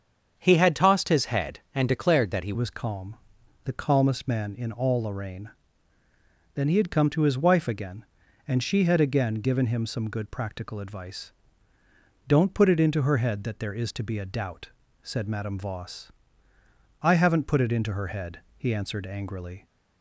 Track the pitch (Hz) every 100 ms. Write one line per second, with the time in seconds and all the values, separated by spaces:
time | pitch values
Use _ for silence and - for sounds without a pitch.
0 | _ _ _ _ 180 170 180 147 190 196
1 | - 156 - 113 73 - _ 139 127 127
2 | - 156 104 95 92 110 120 - 113 98
3 | 95 - _ _ _ _ - - - 139
4 | 135 127 - 113 104 101 117 110 131 123
5 | 110 98 98 92 107 _ _ _ _ _
6 | _ _ _ _ _ - 139 190 202 156
7 | 147 160 151 131 170 180 - 104 95 98
8 | - _ _ _ - 131 - 196 170 175
9 | 147 139 117 110 120 127 123 117 113 120
10 | 110 110 104 - 110 - 110 107 98 98
11 | 90 - - _ _ _ _ _ _ _
12 | _ _ - 147 190 - 196 165 160 156
13 | 135 139 120 104 107 107 107 101 117 -
14 | 107 107 95 110 95 85 - _ _ _
15 | - 120 104 107 101 98 101 90 87 -
16 | - _ _ _ _ _ _ _ _ _
17 | 160 175 175 165 143 143 120 117 107 98
18 | 95 101 87 - _ _ 127 107 98 104
19 | 95 101 98 95 87 92 _ _ _ _